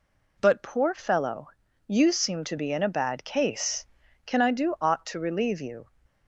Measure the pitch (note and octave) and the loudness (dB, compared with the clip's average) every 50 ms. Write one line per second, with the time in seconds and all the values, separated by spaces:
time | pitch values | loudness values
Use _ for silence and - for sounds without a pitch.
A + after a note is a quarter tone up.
0 | _ _ _ _ _ _ _ _ - G3+ - - - - - A#3+ C4 E4 F#4 - | _ _ _ _ _ _ _ _ 4 4 4 4 -4 -6 0 0 2 2 0 -2
1 | - - F#3+ E3 C#3 B2 A2 - D3 - _ _ _ _ _ _ _ - G3 A#3 | 0 0 2 2 2 -2 -4 -6 -10 -18 _ _ _ _ _ _ _ -2 2 4
2 | D4+ E4+ F4 - - - F3+ E3 D#3 - E3+ D3 D3+ C#3+ C#3+ D#3 G3 G#3 F3 D3+ | 4 4 4 2 -2 -2 -4 -6 -6 -6 -4 -4 -2 -2 0 0 -2 0 0 0
3 | C3+ B2+ B2+ B2+ _ - - C#4 C#4+ F#3 A2 - - - - - - _ - _ | 0 0 -2 -4 _ -4 0 0 0 0 0 -4 -4 -4 -4 -6 -10 _ -20 _
4 | _ - _ _ _ - - B3 A#3+ B3 B3+ A#3+ D4 E4+ E4+ - D#3 D#3+ E3 - | _ -20 _ _ _ -2 0 2 2 2 2 0 0 -2 -2 0 2 2 2 0
5 | _ - - E3+ D#3+ E3+ E3+ F#3 A#3 A#3+ G#3 D#3+ C#3+ A#2+ A#2+ A#2 A2 _ _ _ | _ -10 -8 -4 -4 -2 0 0 0 0 -2 -4 -6 -10 -10 -12 -16 _ _ _
6 | _ _ _ _ _ | _ _ _ _ _